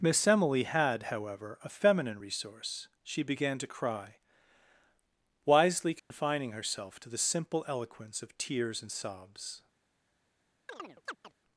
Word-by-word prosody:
Miss 165 -1 +6
Emily 170 -12 +6
had, 130 -9 +2
however, 105 0 -7
a - - -10
feminine 165 - +3
resource: 100 -1 -6 0.2
she 155 - -3
began 140 -1 -1
to - - -5
cry - - -5 1.3
wisely 165 +3 +6
confining 145 -6 -3
herself 105 -3 -5
to - - -17
the 120 - -9
simple 160 +3 +1
eloquence 115 -5 -6
of 120 - -15
tears 120 -5 -2
and 110 -2 -10
sobs. 95 0 -8
130 Hz, 115 wpm, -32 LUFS, 110-160 Hz, 1.3 s, Miss